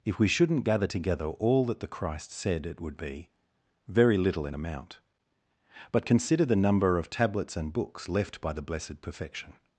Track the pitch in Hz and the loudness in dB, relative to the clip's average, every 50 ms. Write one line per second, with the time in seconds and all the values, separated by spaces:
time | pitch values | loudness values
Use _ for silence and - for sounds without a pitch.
0 | _ 110 98 - 110 98 - - 170 160 165 135 - 107 107 107 101 90 - 95 | _ -4 2 2 2 2 4 2 2 2 2 0 2 0 2 2 0 0 -2 -2
1 | 82 95 87 80 80 78 - - 107 117 131 135 127 117 110 - - - - - | 0 0 -2 0 -2 -6 -4 0 2 4 4 4 2 2 -2 -4 -8 -12 -8 -6
2 | 98 82 78 76 - - - - - 104 87 80 73 85 78 - 85 78 71 - | -6 -6 -6 -8 -12 -14 -14 -4 -2 -2 -2 0 -2 -8 -10 -8 -10 -10 -8 -8
3 | 73 71 69 73 80 _ _ _ _ _ _ _ _ _ _ _ _ - 90 113 | -10 -10 -8 -10 -14 _ _ _ _ _ _ _ _ _ _ _ _ 0 4 6
4 | 120 120 107 95 92 95 85 85 73 73 71 73 78 85 78 67 - _ - - | 6 6 6 4 2 2 2 0 -4 -4 -6 -6 -6 -6 -8 -10 -12 _ -20 -20
5 | _ _ _ _ _ _ _ _ _ _ _ _ _ _ - - - - - - | _ _ _ _ _ _ _ _ _ _ _ _ _ _ -20 -20 -10 -2 -2 -2
6 | - - 120 113 - - 160 160 165 127 113 98 98 101 101 98 95 92 90 87 | 2 4 2 2 4 2 2 2 4 4 4 4 4 4 4 4 4 4 2 2
7 | 82 - - - 120 110 98 104 92 - - 87 80 78 80 117 - - _ - | -2 -4 -2 0 0 0 0 -4 -6 -6 -6 -6 -6 -4 -4 -4 -6 -6 _ -14
8 | - - 87 98 98 - - - - 80 76 78 71 80 80 78 - - 78 - | -8 -2 -2 -2 -2 -2 -8 -8 -6 -6 -6 -6 -6 -6 -8 -8 -8 -10 -14 -12
9 | - - - - - 73 - - - - - _ _ _ _ | -10 -12 -10 -10 -12 -10 -10 -14 -14 -14 -20 _ _ _ _